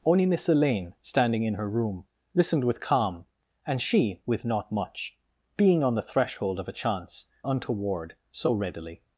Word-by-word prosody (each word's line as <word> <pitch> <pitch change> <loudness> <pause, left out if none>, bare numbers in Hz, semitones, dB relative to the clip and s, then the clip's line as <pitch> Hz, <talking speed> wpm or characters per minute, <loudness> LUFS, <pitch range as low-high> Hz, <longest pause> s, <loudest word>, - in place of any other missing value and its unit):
Only 180 +4 +5
Miss 180 -1 +1
Elaine 125 - +3
standing 115 -2 +2
in 110 -2 -1
her 105 0 -4
room 105 -4 -2 0.3
listened 170 -6 +3
with 120 -1 0
calm; 90 -8 +1 0.4
and 135 -3 0
she 100 -6 +2
with 115 -3 -1
not 110 -4 -2
much, 105 -2 -4 0.4
being 185 -7 +6
on 130 -2 +3
the 110 - 0
threshold 105 -7 -1
of 95 - -6
a - - -7
chance - - -3 0.2
untoward 100 -10 -3 0.2
so - - +1
readily. 85 -6 -5
115 Hz, 165 wpm, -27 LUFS, 100-135 Hz, 0.4 s, being